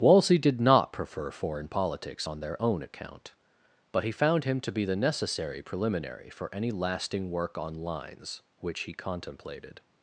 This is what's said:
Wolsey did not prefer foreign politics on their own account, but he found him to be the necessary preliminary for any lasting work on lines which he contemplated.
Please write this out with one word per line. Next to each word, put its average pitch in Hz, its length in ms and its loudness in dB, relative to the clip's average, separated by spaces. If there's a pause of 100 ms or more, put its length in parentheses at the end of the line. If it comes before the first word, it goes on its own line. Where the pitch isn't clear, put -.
Wolsey 175 380 8
did 139 200 4
not 117 320 6
prefer 80 380 -6
foreign 76 380 -4
politics 78 600 -2
on 76 140 -6
their 76 220 -6
own 110 200 2
account, - 540 -14 (560)
but 92 140 0
he 113 80 -2
found 156 320 2
him 131 160 0
to 113 100 -6
be 101 140 0
the 95 100 0
necessary 90 640 -2
preliminary 90 680 -4
for - 260 -10
any 113 160 -2
lasting 92 600 -4
work 85 260 -4
on 80 160 -6
lines 80 680 -8 (180)
which 85 220 -6
he 87 120 -10
contemplated. 73 880 -10 (220)